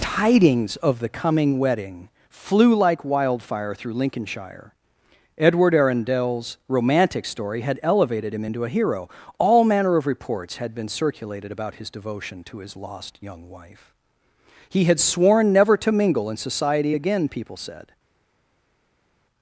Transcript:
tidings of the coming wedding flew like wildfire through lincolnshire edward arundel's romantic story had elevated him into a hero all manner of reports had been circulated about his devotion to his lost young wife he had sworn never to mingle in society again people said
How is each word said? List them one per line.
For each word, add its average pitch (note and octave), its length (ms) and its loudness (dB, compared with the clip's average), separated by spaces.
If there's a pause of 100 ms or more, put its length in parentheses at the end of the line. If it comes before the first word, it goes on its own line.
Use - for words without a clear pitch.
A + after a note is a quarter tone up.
tidings F3+ 760 4
of C#3 200 0
the A#2 120 -6
coming D3+ 500 0
wedding G2+ 500 -4 (180)
flew A3+ 480 4
like F3 300 0
wildfire B2 720 -2
through A#2 180 -10
lincolnshire G#2+ 800 -6 (640)
edward E3+ 380 4
arundel's B2 840 0 (100)
romantic C3 600 2
story A2 340 -8
had C3 240 -4
elevated A#2+ 500 0
him G#2+ 120 -6
into A2+ 200 -6
a A2+ 40 -6
hero C3+ 400 -2 (300)
all A3+ 260 6
manner G3 320 2
of C#3+ 100 2
reports A2 520 -4
had A#2 140 -8
been A2+ 140 -8
circulated G#2 640 -6
about G#2 240 -8
his G#2 160 -14
devotion G2+ 540 -10
to A2+ 140 -14
his F#2+ 180 -14
lost G2 440 -14
young F2+ 280 -16
wife F2 440 -20 (760)
he F#3 160 2
had E3+ 160 4
sworn G#3 520 4
never G3+ 260 6
to - 120 0
mingle C#3+ 400 2
in A2 60 -6
society D3 580 -2
again D#3 380 -2
people A2 260 -10
said - 380 -16 (1500)